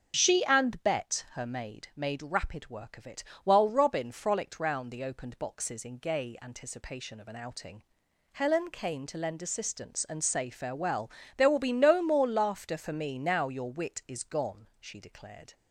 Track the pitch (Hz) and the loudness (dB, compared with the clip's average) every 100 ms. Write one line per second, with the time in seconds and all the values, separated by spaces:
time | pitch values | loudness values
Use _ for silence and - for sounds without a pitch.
0 | _ - - 359 - 269 262 - 208 151 | _ 2 6 4 6 4 4 2 2 2
1 | - - - - 120 127 113 98 - - | -2 -6 -6 -6 -6 -6 -8 -12 -16 -6
2 | 143 143 147 185 - 151 - 110 113 - | -4 -4 -2 -2 -2 -8 -10 -12 -12 -16
3 | 120 - - - - 196 214 240 285 147 | -16 -16 -16 -6 6 8 8 6 4 4
4 | 120 - 214 185 - - 160 139 123 120 | -4 -4 0 0 0 -2 -2 -2 -4 -6
5 | 135 131 127 - 120 - - 117 120 123 | -8 -8 -12 -6 -8 -6 -8 -8 -10 -8
6 | 165 160 123 113 127 120 - 117 - 127 | -4 -2 -4 -10 -14 -14 -14 -12 -10 -10
7 | - 110 107 117 120 - - 107 _ _ | -10 -14 -14 -12 -12 -12 -14 -18 _ _
8 | _ _ _ - 285 320 349 - 185 147 | _ _ _ -2 2 2 0 -4 -4 -4
9 | 139 165 165 160 - - 214 - 95 - | -6 -4 -4 -4 -6 -4 -6 -8 -10 -8
10 | - 156 - 147 127 - 127 135 180 123 | -6 -2 -2 -2 -4 -6 -6 -2 -2 -2
11 | 113 - - - 269 285 254 247 285 359 | -4 -14 -18 4 6 6 2 6 8 8
12 | 330 302 254 220 214 196 - 160 - 156 | 4 4 4 4 2 -2 -6 -6 -4 -4
13 | 151 131 151 180 135 131 123 135 165 - | -4 -2 0 2 0 -2 -6 -4 -6 -6
14 | - 123 - 156 120 101 107 _ - 107 | -10 -10 -4 -2 -2 -6 -20 _ -16 -16
15 | - - 101 104 160 - _ | -16 -18 -16 -16 -20 -20 _